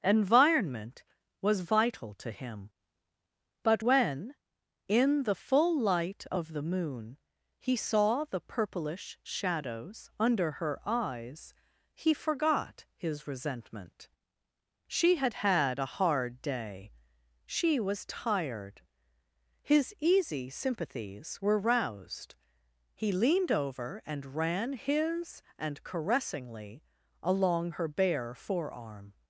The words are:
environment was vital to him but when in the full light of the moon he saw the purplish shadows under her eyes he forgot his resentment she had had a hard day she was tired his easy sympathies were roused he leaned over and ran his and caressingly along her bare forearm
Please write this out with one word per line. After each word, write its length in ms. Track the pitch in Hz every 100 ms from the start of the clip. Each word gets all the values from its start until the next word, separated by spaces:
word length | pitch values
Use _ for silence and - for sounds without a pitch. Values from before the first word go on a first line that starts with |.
environment 1000 | - 220 190 240 302 320 175 120 110 - _ _ _ _
was 180 | 196 202
vital 540 | 175 214 233 - 110
to 160 | 101 120
him 400 | 104 127 107 98 _ _ _ _ _ _ _ _ _
but 240 | 226 220
when 540 | 226 269 190 135 214 - _ _ _ _ -
in 360 | 220 277 294
the 100 | 233
full 440 | - - - 339 320
light 460 | 214 175 170 - -
of 240 | 170 160
the 80 | 151
moon 560 | 151 185 165 123 110 131 _ _ _ _
he 180 | - 254
saw 500 | - 214 208 247 302
the 100 | -
purplish 800 | - - 214 180 151 170 - -
shadows 880 | - - 190 165 139 117 143 226 - -
under 320 | 233 220 165
her 280 | 143 160 143 -
eyes 680 | 240 180 123 117 156 - _ _ _ _ -
he 180 | 330
forgot 720 | 311 - 277 311 254 - - - _
his 300 | 170 147 -
resentment 800 | 131 151 123 - 110 87 _ - _ _ _ _ _ _ _ _
she 300 | - 339 -
had 180 | 262
had 460 | - 208 175 135 127
a 180 | 135 -
hard 460 | 180 143 123 123
day 480 | 151 127 110 95 98 - _ _ _ _ -
she 340 | - 339 285
was 240 | 190 202
tired 800 | - - 233 202 151 113 98 - _ _ _ _ _ _ _ _
his 320 | - 294 262 -
easy 520 | 320 381 330 139 127
sympathies 880 | - 262 247 - 123 101 101 - -
were 180 | 202 214
roused 760 | 208 240 147 101 90 - - - _ _ _ _ _
he 180 | _ 214
leaned 380 | 180 247 359 349
over 520 | 180 139 127 123 208
and 320 | - 147 135 143
ran 380 | 160 175 247
his 680 | 269 - 294 320 339 339 - _ -
and 240 | 151 147
caressingly 1000 | - 175 156 254 - 143 123 113 104 110 _ _ _ _
along 500 | - 190 185 170 170
her 160 | 160 165
bare 460 | 151 190 147 120
forearm 800 | 123 - 185 156 123 113 104 101 _